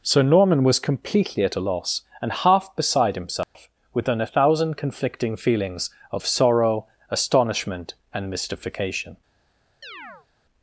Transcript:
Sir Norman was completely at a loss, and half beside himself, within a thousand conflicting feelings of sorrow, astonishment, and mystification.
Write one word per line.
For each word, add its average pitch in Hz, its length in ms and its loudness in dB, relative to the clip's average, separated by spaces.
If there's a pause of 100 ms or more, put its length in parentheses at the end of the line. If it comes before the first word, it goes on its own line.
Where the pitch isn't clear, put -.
Sir - 200 4
Norman 165 400 6
was 131 160 4
completely - 640 -2
at 95 120 0
a - 40 -2
loss, 92 420 -4 (200)
and 120 100 -4
half 185 460 2
beside 113 400 0
himself, - 520 -10 (240)
within 117 280 -2
a 113 60 -2
thousand 151 520 2
conflicting 123 640 -4
feelings 98 520 -2 (220)
of - 140 -6
sorrow, 117 600 2 (240)
astonishment, 107 840 -2 (180)
and 98 180 -6
mystification. 92 840 -6 (1500)